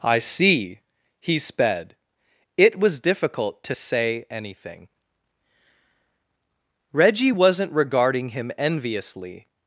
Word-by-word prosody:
"I 115 0 +2
see," 115 - +3 0.4
he 165 -1 -1
sped. 150 - -2 0.6
It 420 +4 +5
was 205 -10 +1
difficult 465 - -3
to - - -3
say 115 0 -2
anything. 105 -3 -14 2.1
Reggie 225 - +4
wasn't 185 -3 +2
regarding 130 -3 0
him 120 0 -8
enviously. 120 - -6
145 Hz, 95 wpm, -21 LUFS, 115-190 Hz, 2.1 s, It